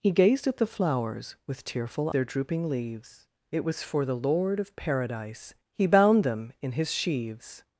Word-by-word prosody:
He 205 Hz, -, +5 dB
gazed 205 Hz, -, +5 dB
at 260 Hz, -, 0 dB
the 230 Hz, -, +3 dB
flowers 135 Hz, -, -2 dB
with 135 Hz, -1 st, -8 dB
tearful 125 Hz, +6 st, -4 dB
their 135 Hz, -2 st, +1 dB
drooping 145 Hz, +7 st, -3 dB
leaves; 120 Hz, -4 st, -7 dB, 0.2 s
It 160 Hz, 0 st, -1 dB
was 160 Hz, 0 st, -3 dB
for 145 Hz, -2 st, -1 dB
the 130 Hz, -1 st, -2 dB
Lord 170 Hz, +10 st, +1 dB
of 200 Hz, 0 st, -5 dB
Paradise 120 Hz, -, -5 dB, 0.2 s
He 200 Hz, -, +2 dB
bound 200 Hz, +3 st, +8 dB
them 115 Hz, -, -3 dB
in 135 Hz, -, -5 dB
his 160 Hz, +4 st, -2 dB
sheaves. 120 Hz, -, -4 dB
145 Hz, 175 wpm, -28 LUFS, 120-190 Hz, 0.2 s, bound